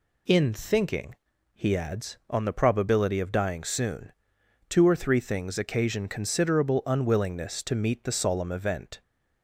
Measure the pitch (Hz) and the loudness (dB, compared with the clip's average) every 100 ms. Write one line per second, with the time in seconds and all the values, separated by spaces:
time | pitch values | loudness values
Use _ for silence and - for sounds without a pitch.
0 | _ _ - 180 139 107 - 214 202 80 | _ _ 2 4 4 -2 0 0 2 -4
1 | 69 - _ _ _ _ 107 92 80 98 | -8 -20 _ _ _ _ 0 0 -2 -8
2 | - - _ 117 104 - 131 104 101 110 | -10 -16 _ -2 -2 2 2 4 2 2
3 | 101 98 92 107 98 85 82 - 117 78 | 2 0 0 0 -2 -4 -8 -4 -4 -6
4 | - _ _ _ _ _ _ - 175 170 | -14 _ _ _ _ _ _ 4 4 4
5 | - 127 - 101 90 92 104 120 117 110 | 2 0 0 -6 -4 -6 -4 -2 0 -2
6 | 98 - 104 - 170 160 139 131 - 131 | -6 -6 -4 0 2 2 2 0 0 0
7 | 117 110 98 87 82 - - 117 110 120 | 2 2 2 -4 -8 -8 -4 0 0 -2
8 | - - 104 90 87 90 101 85 - - | -4 0 0 0 -2 -4 -4 -4 -8 -20
9 | _ _ _ _ | _ _ _ _